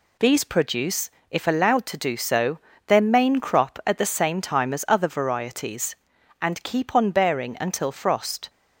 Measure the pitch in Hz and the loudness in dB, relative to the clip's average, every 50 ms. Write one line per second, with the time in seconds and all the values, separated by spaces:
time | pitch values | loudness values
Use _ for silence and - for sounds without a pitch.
0 | _ _ _ _ - 247 285 285 - _ - 180 147 - - 120 131 175 - - | _ _ _ _ 4 4 4 2 0 _ 0 0 0 0 -2 -4 -4 -2 -4 -6
1 | - - _ _ _ _ - 165 - 170 160 156 180 208 254 262 214 - - 151 | -6 -8 _ _ _ _ -6 -2 0 0 0 2 2 2 2 0 -2 -6 -10 -6
2 | - 135 120 - - - 127 117 117 127 160 - _ _ _ _ _ - 208 208 | -4 -4 -4 -4 -2 0 2 2 2 0 -2 -6 _ _ _ _ _ 4 4 4
3 | 208 214 226 247 254 262 269 269 - - - 147 131 - _ - - - 202 - | 6 6 4 4 4 4 2 0 0 2 2 2 2 2 _ -6 -4 -4 -2 0
4 | - - - - 175 156 165 185 - - 156 135 127 127 135 143 - - 220 202 | -2 -4 0 -2 -2 0 0 -4 -4 0 0 0 0 0 -2 -4 2 2 2 2
5 | 180 160 - 147 135 131 123 120 120 120 123 - - 117 107 120 - - - _ | 2 -2 -2 -2 -2 -2 -2 -4 -4 -8 -10 -8 -10 -8 -6 -6 -8 -8 -8 _
6 | _ _ _ _ _ _ _ _ - 170 175 - _ - - 254 254 - - 247 | _ _ _ _ _ _ _ _ -4 -4 -4 -4 _ -4 -4 -4 -4 2 2 2
7 | 226 202 170 196 190 180 156 135 123 123 113 - - 185 - - 156 135 - - | 2 4 2 2 2 2 0 -2 -4 -6 -6 -6 -6 -6 -4 -4 -4 -6 -6 -4
8 | - 196 151 110 - - - - - - _ _ _ _ _ _ | -2 -2 -2 -2 -4 -8 -10 -10 -12 -18 _ _ _ _ _ _